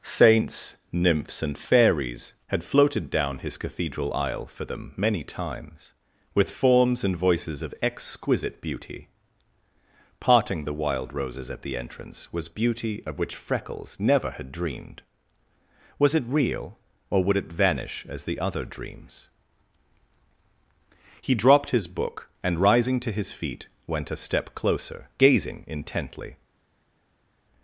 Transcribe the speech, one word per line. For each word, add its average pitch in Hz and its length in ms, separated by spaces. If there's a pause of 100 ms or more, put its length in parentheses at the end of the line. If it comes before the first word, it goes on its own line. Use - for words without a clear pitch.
Saints, - 720 (140)
nymphs, 87 520
and 73 120
fairies 80 760 (140)
had 85 160
floated 135 480
down 71 260
his 73 200
cathedral 76 580
aisle 62 320
for - 180
them 57 320
many 98 260
times, 80 680 (400)
with 98 160
forms 123 540
and 95 120
voices 85 460
of 76 220
exquisite - 760
beauty. - 480 (1080)
Parting 104 460
the 76 80
wild 69 400
roses 65 380
at 62 100
the 67 160
entrance - 560
was 82 160
beauty 113 560
of 76 140
which - 160
Freckles - 640
never 120 320
had 67 200
dreamed. 64 520 (960)
Was 143 160
it 147 100
real 95 540 (320)
or 98 120
would 95 140
it 95 160
vanish 85 560
as 71 160
the 85 140
other 90 260
dreams? 53 640 (1900)
He 131 140
dropped 131 340
his 104 180
book, - 420 (140)
and 90 140
rising 120 440
to 117 100
his 101 200
feet, - 360 (180)
went 80 240
a - 80
step - 380
closer, - 540 (100)
gazing 117 480
intently. 73 680 (1300)